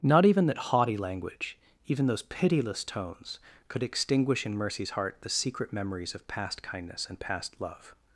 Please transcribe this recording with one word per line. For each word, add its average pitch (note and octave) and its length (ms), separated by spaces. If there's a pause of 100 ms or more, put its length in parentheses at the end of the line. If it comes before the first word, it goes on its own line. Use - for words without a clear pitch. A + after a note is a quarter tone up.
Not D#3 220
even F#3+ 220
that C#3 100
haughty A#2+ 400
language, F#2 600 (300)
even C#3 200
those A2+ 160
pitiless D3 600
tones, - 560 (280)
could - 160
extinguish C3+ 640
in G#2+ 100
Mercy's G#2 360
heart G2 300
the F#2+ 80
secret - 420
memories G2 440
of - 120
past - 360
kindness F2+ 440
and G2 120
past - 400
love. - 340 (220)